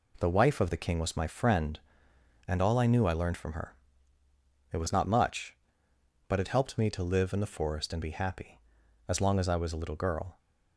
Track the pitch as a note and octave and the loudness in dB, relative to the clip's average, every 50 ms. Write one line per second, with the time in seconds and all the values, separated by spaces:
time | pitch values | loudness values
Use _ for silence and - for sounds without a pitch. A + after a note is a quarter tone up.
0 | _ _ _ - - F2 F2 G2 A#2+ D3 C#3+ - G#2 F2+ E2+ - - - F2 E2 | _ _ _ -2 -2 2 4 6 4 4 4 2 0 0 0 -4 -2 -2 -2 0
1 | E2 - - - E2 D#2 - - - B2 G#2+ E2+ D#2 D2 D2+ - - _ _ _ | -2 -2 -2 -4 -4 -4 -4 0 2 4 4 4 2 -2 -6 -8 -14 _ _ _
2 | _ _ _ _ _ _ _ _ _ - F2+ F2+ F#2 G#2 A#2 B2+ A#2+ A#2 A#2+ A#2+ | _ _ _ _ _ _ _ _ _ -4 0 2 2 4 4 4 4 4 4 4
3 | A2 F2 E2 D#2+ F2 F2 E2+ - - D#2 D#2 D#2+ - - - _ _ _ _ _ | 4 4 2 2 0 -2 -2 -4 -8 -8 -8 -8 -10 -10 -12 _ _ _ _ _
4 | _ _ _ _ _ _ _ _ _ _ _ _ _ _ - E2+ D#2+ - - F#2+ | _ _ _ _ _ _ _ _ _ _ _ _ _ _ -6 -4 -4 0 0 0
5 | - F#2 G#2+ A#2+ F2+ - - - - - _ _ _ _ _ _ _ _ _ _ | 2 2 2 2 2 2 -2 -8 -12 -12 _ _ _ _ _ _ _ _ _ _
6 | _ _ _ _ _ _ F#2+ F#2+ F#2 - - B2+ C#3 - - - A2 G#2+ - - | _ _ _ _ _ _ -2 -2 0 0 0 0 0 0 -2 0 0 0 0 -2
7 | F2+ F2 F#2 F#2+ F#2+ F#2 - G2+ G#2 - - - D#2 D2+ D#2 D2+ - - - E2 | -2 2 2 2 2 2 0 -4 -4 -4 -4 -4 -2 -2 -2 -4 -6 -6 -6 -6
8 | D#2 D#2 D#2+ - F#2+ F#2 - - - - - _ _ _ _ _ _ _ _ _ | -6 -6 -4 -4 -4 -4 -4 -8 -14 -16 -18 _ _ _ _ _ _ _ _ _
9 | _ - F2+ - F#2+ G2 G2 G2 F2+ F#2 F2 E2+ E2+ E2 E2 D#2+ E2 D#2 D2+ - | _ -4 -2 2 2 2 2 2 2 2 0 0 -2 -4 -4 -6 -6 -6 -4 -2
10 | F#2 F#2+ D#2+ D#2 - F2 - _ _ _ _ _ _ _ _ | -2 -2 -2 -2 -6 -10 -14 _ _ _ _ _ _ _ _